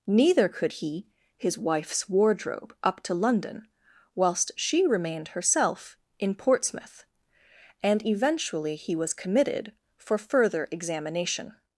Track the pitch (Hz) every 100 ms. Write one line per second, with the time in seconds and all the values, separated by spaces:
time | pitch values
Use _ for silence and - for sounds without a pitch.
0 | - 208 311 359 190 - 160 - 156 160
1 | - _ _ _ 180 - 165 156 160 -
2 | - 190 214 190 - - - - - -
3 | - 175 220 226 - - - _ _ _
4 | _ - 180 175 - - - 320 370 202
5 | 165 160 160 175 - 311 214 - - _
6 | _ _ 196 196 - 262 - - - -
7 | _ _ _ _ _ _ - _ 202 214
8 | 220 202 269 320 - 160 156 151 - 165
9 | 160 - 185 220 285 - 214 _ _ _
10 | - 214 - 277 220 175 - 170 170 160
11 | 151 170 175 - - - _